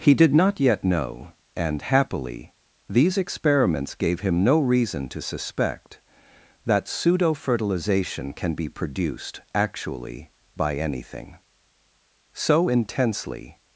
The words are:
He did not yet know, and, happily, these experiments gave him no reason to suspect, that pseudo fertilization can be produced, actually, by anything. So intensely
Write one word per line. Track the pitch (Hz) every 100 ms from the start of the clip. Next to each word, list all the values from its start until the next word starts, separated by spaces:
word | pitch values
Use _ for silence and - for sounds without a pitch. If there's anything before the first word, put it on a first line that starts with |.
He | -
did | 131 160
not | 151 190 202
yet | 135 104
know, | 92 85 62 58 82 _ _
and, | - 82 76
happily, | - 131 135 80 64 58 - _ _ _ -
these | 101 170 185
experiments | 180 - 151 143 110 76 69
gave | - 87 87
him | 101 87
no | 104 160
reason | 131 123 113 82 67
to | 78
suspect, | - 78 - - 101 58 _ - _ _ _ - _ _
that | - 101 -
pseudo | - 170 180 170
fertilization | 151 - 117 104 92 90 98 92 - 69
can | - 87
be | 78 78
produced, | - 78 69 85 62 - - _
actually, | 101 104 - - 65 58 60 76 _
by | _ - 78 73
anything. | 78 65 60 58 57 80 _ _ _ _ _ _ _ _ _
So | - - 156 175
intensely | 123 107 - 120 104 85 58 62 - _